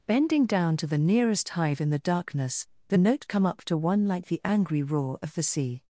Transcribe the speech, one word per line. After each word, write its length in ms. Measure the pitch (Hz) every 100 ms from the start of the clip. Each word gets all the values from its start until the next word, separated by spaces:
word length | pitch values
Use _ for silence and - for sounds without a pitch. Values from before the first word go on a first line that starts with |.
| -
Bending 380 | 233 311 302
down 320 | 247 196 170 156
to 100 | 151
the 100 | 151
nearest 520 | 156 226 233 208 -
hive 300 | 175 156 143
in 120 | 147
the 80 | 147
darkness, 680 | 180 175 - 139 131 - - - _
the 100 | 196
note 320 | 190 285 -
come 180 | 202 190
up 180 | - -
to 100 | 165
one 320 | 160 202 202
like 180 | 180 -
the 140 | 165
angry 380 | 185 208 175 151
roar 360 | 139 151 135 135
of 120 | 151
the 80 | -
sea. 420 | 156 156 127 123 _